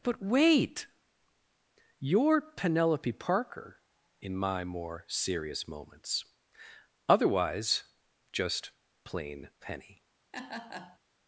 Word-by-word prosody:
"But 240 -3 -2
wait! 280 +10 +4 1.1
You're 255 - +4
Penelope 165 - +1
Parker, 185 - -3 0.4
"In 95 -1 -8
my 95 -1 -2
more 85 -1 -8
serious 85 -5 -2
moments. 75 -2 -5 0.8
Otherwise, - - +4 0.5
just - - -2 0.3
plain 75 -1 -9
Penny." - - -12
135 Hz, 75 wpm, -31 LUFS, -, 1.1 s, wait